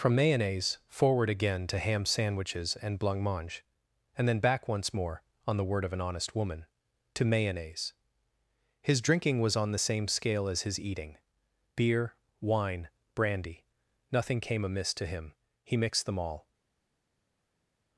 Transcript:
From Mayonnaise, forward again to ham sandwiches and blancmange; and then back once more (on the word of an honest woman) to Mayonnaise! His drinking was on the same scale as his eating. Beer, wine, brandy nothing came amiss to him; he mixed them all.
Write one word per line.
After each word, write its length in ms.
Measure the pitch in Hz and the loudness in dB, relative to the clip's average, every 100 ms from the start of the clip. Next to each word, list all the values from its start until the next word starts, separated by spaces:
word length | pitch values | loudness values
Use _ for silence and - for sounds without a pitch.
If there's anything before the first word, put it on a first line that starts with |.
From 140 | 127 | 4
Mayonnaise, 640 | 120 151 135 101 95 - - _ | 4 4 4 2 0 -2 -6 _
forward 420 | - 135 127 110 | 2 4 4 2
again 380 | 104 104 92 90 | 2 2 0 -2
to 100 | 95 | -2
ham 300 | 92 107 98 | 0 0 0
sandwiches 680 | - 104 98 95 87 85 - | 0 0 0 -4 -4 -6 -6
and 200 | 107 98 | -6 -2
blancmange; 640 | 101 98 101 92 85 - _ _ _ _ _ - | 0 0 0 -2 -6 -12 _ _ _ _ _ 0
and 100 | 120 | 0
then 120 | 113 | 4
back 280 | 123 131 - | 2 2 -2
once 280 | 104 - | -2 -2
more 260 | 104 87 85 _ _ | -2 -4 -6 _ _
(on 120 | - 104 | -4 -2
the 60 | |
word 220 | 95 101 | 0 0
of 80 | 92 | 0
an 80 | 92 | -2
honest 340 | 90 87 - | -4 -4 -4
woman) 300 | 110 104 80 82 _ _ _ _ | -2 -4 -6 -12 _ _ _ _
to 100 | - | 0
Mayonnaise! 680 | 117 113 104 90 80 - - _ _ _ _ _ _ _ _ _ | 2 4 2 -2 -8 -10 -10 _ _ _ _ _ _ _ _ _
His 180 | - 135 | 0 2
drinking 420 | 117 170 156 127 | 4 2 4 2
was 140 | 113 | 2
on 180 | 110 104 | 2 0
the 60 | 104 | 0
same 300 | - 110 104 | 0 0 0
scale 400 | - 117 104 98 | -2 0 0 0
as 140 | 92 | -2
his 180 | 107 92 | -4 -4
eating. 380 | 101 92 78 - _ _ _ _ _ - | -6 -6 -8 -14 _ _ _ _ _ 0
Beer, 380 | 117 117 117 _ _ _ | 2 2 0 _ _ _
wine, 480 | 107 110 98 90 82 _ _ - | 0 0 0 -4 -8 _ _ 0
brandy 480 | 107 98 85 82 _ _ _ _ _ | 0 0 -4 -12 _ _ _ _ _
nothing 280 | 123 - 123 | -2 0 -2
came 240 | - 113 | 0 0
amiss 300 | 98 95 92 | 0 -2 -2
to 140 | - 90 | -4 -4
him; 260 | 85 78 _ _ _ | -6 -8 _ _ _
he 120 | - 120 | -2 0
mixed 300 | 113 - - | 2 0 -2
them 140 | 95 | -4
all. 280 | 85 76 _ _ _ _ _ _ _ _ _ _ _ _ _ _ _ | -4 -6 _ _ _ _ _ _ _ _ _ _ _ _ _ _ _